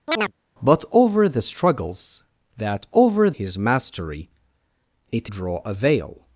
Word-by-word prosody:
But -, -, +4 dB
over 215 Hz, -4 st, +5 dB
the -, -, -2 dB
struggles 130 Hz, -, -2 dB, 0.3 s
that 105 Hz, -2 st, -6 dB
over 215 Hz, -4 st, +5 dB
his 95 Hz, -3 st, -7 dB
mastery 95 Hz, -, -2 dB, 0.8 s
it 115 Hz, -2 st, -5 dB
draw 90 Hz, -4 st, -7 dB
a 105 Hz, -, -6 dB
veil. 140 Hz, +9 st, -1 dB
110 Hz, 115 wpm, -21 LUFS, -, 0.8 s, over